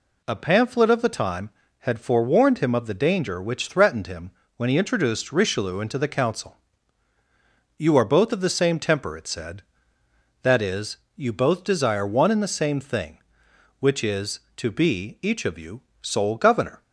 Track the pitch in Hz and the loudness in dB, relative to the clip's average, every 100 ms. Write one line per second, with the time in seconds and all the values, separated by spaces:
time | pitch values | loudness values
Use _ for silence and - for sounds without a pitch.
0 | _ _ - 104 - 196 240 240 226 233 | _ _ -8 -6 2 2 4 2 4 4
1 | 233 - 101 90 104 _ _ _ - 107 | 0 -2 -2 -2 -8 _ _ _ -4 -4
2 | - 120 117 180 277 247 127 120 113 95 | 0 2 4 4 4 2 0 0 -2 0
3 | 147 190 120 90 98 127 - 175 196 120 | 0 0 -4 -6 -6 -6 -4 4 4 4
4 | 95 85 87 _ _ _ 120 139 208 240 | -8 -10 -12 _ _ _ 0 0 0 0
5 | 131 110 - 147 220 - 95 92 107 135 | 0 0 -2 0 0 0 -4 -4 -6 -4
6 | 143 - 120 - - _ _ _ _ _ | -4 -2 -2 -4 -14 _ _ _ _ _
7 | _ _ _ _ _ _ _ _ 156 143 | _ _ _ _ _ _ _ _ 4 4
8 | 101 147 226 196 185 - 170 165 - 151 | 6 4 2 0 -2 0 0 0 0 0
9 | 82 80 - - 82 95 _ _ _ _ | -2 -10 -10 -10 -10 -14 _ _ _ _
10 | _ _ _ _ 127 127 101 95 107 - | _ _ _ _ 2 2 2 -4 -8 -12
11 | _ - 127 113 131 180 - 185 123 104 | _ -8 -6 0 0 2 -2 0 0 0
12 | 101 117 175 220 196 - 151 143 - 113 | 0 2 2 2 -2 -2 -2 -2 -2 -4
13 | 80 - _ _ _ _ _ _ 135 139 | -4 -14 _ _ _ _ _ _ 0 2
14 | 107 101 101 - _ - 120 104 165 95 | -2 -2 -6 -10 _ -6 -4 0 0 0
15 | 101 - 196 226 107 85 80 110 _ _ | -6 -6 -4 -2 -4 -6 -14 -16 _ _
16 | - - 104 113 165 214 156 - _ | -4 -2 0 4 4 4 -2 -8 _